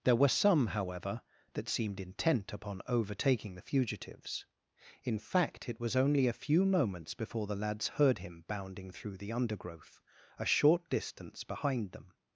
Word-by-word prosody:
There 125 - +6
were 140 +4 +6
some, 150 - +5
however, 90 -4 -3 0.3
that - - -4
seemed 105 -4 -1
intent 100 - 0
upon 100 -2 -7
overtaking 115 -2 +1
the 90 - -12
fugitives. 130 0 -2 0.6
In 110 -4 -1
fact 175 - 0
it 115 - -5
was 120 +1 -1
only 135 0 +5
a 120 - +2
few 155 +10 +3
moments 110 - +1
before 115 -1 -4
the 105 0 -3
lads 105 +1 -1
heard 140 -4 +4
him 85 -1 -11
bounding 95 -2 -6
through 100 -1 -8
the 100 +3 -7
undergrowth 105 -9 -4 0.4
a - - -3
short 165 +3 +5
distance - - -4
behind 125 -9 -2
them. 90 -1 -15
110 Hz, 160 wpm, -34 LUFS, 100-135 Hz, 0.6 s, There